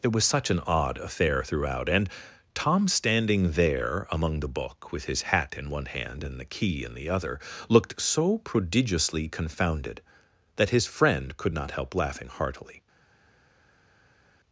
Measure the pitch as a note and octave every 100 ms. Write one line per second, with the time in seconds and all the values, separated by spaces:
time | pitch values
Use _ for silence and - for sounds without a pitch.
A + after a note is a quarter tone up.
0 | B2 A2 - C#3+ - F2+ - E2 C#2 B1
1 | F#2+ - E2 C2+ B1+ D2+ C#2+ B1+ C2+ F#2
2 | G2+ - - - _ - D3 F#3 G3 -
3 | A#2 A2+ A2 G2+ F2 D#2+ E2 C2 A#1 F2
4 | - E2 D#2+ D#2 C#2+ C#2+ B1+ - - D2
5 | - C#2 - F2+ C2+ - C#2+ D2 C#2+ C2
6 | A#1 B1+ C#2 B1+ B1+ - G#2 D2+ A#1 A#1+
7 | D2+ F#2 C2+ C2+ - - - A2+ - -
8 | - - F3 A3 - A#2 F2 A2+ B2+ E2+
9 | - D#2+ D#2+ - E2 - F2 D#2 A#1 -
10 | _ - _ _ _ - G#2 A#2+ - -
11 | D3+ D#2+ C2+ - G2 D#2+ C2+ - C2+ F2+
12 | D2 - B1 - C#2 - - - _ _
13 | _ _ _ _ _ _ _ _ _ _
14 | _ _ _ _ _